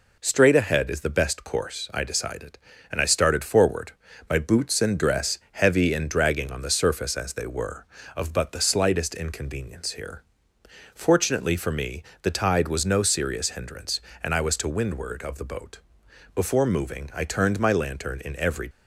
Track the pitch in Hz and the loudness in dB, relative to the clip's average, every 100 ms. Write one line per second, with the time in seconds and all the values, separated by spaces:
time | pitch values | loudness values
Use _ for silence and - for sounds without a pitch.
0 | _ _ - - 135 147 101 76 67 - | _ _ -2 6 8 8 4 0 0 -4
1 | 76 78 78 - - 57 - - - - | 0 0 0 -2 -4 -4 -4 -10 -8 -6
2 | 64 - - - 73 - - - - - | -4 -4 -6 -10 -16 -20 -20 -20 -8 -2
3 | 71 - 82 76 - 113 82 - - _ | 0 4 4 2 4 6 6 2 -12 _
4 | - - - 80 76 113 139 - 110 95 | -20 -20 -2 -2 2 2 2 0 0 2
5 | 78 65 - - _ - 98 92 87 78 | 0 0 -2 -6 _ 2 2 4 2 2
6 | 78 82 78 71 67 64 67 - 85 - | -2 0 0 0 -4 -8 -4 2 2 0
7 | 67 - 65 - 58 62 55 - _ - | -4 -6 -6 -8 -6 -6 -6 -8 _ -20
8 | - - 80 80 80 85 - 98 98 90 | -12 -6 -2 -2 -2 -2 0 2 2 2
9 | 80 - 80 - 71 67 62 - - - | -2 -6 -8 -6 -8 -8 -10 -10 -10 -10
10 | - - _ _ _ _ - - - - | -12 -14 _ _ _ _ -20 -20 -20 -2
11 | - 170 - 113 78 87 87 76 64 69 | 4 6 4 0 0 0 0 -2 -4 -8
12 | - - 95 - 98 90 80 78 90 98 | -14 -4 -2 0 2 4 2 0 2 2
13 | 104 - 67 57 - - 62 - - - | 2 0 -2 -2 -6 -6 -12 -12 -8 -8
14 | - - 82 80 78 - 78 80 113 67 | -8 -10 -2 0 0 -2 -2 -2 -2 -4
15 | 60 64 71 67 67 62 - - _ _ | -8 -8 -8 -8 -10 -10 -12 -20 _ _
16 | _ - - - 92 127 139 82 65 67 | _ -20 -8 -4 2 2 4 2 -2 -6
17 | 71 - 78 - 98 101 110 98 71 67 | -10 -6 -4 0 0 2 2 2 0 -6
18 | - 67 71 67 85 65 60 _ | -8 -8 -10 -2 -2 -2 -10 _